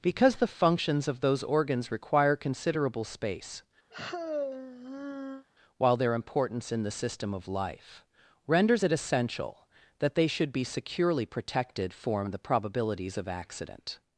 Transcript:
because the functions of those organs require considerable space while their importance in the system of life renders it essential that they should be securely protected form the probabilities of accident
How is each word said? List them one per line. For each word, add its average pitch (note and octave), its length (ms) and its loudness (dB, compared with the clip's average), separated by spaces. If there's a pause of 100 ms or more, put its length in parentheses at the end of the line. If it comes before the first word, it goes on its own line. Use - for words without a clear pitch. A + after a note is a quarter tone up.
because A#3+ 360 4
the A#3 100 2
functions E3 600 2
of C3 120 -2
those C3+ 240 2
organs C#3 480 0
require C#3+ 440 4
considerable C#3+ 680 -2
space - 580 -6 (2250)
while B2 180 6
their A#2+ 200 2
importance A#2+ 580 -2
in A2+ 100 0
the G#2 80 -2
system G#2 440 -6
of F#2+ 160 -8
life F#2+ 560 -6 (420)
renders G3+ 380 4
it D3+ 80 2
essential - 760 -2 (300)
that D3 160 0
they D#3+ 140 4
should D3 240 0
be B2+ 120 0
securely D#3 600 0
protected G#2+ 680 -2
form G2+ 380 -2
the F#2+ 100 -6
probabilities G#2+ 760 -2
of F#2 100 -6
accident - 720 -10 (180)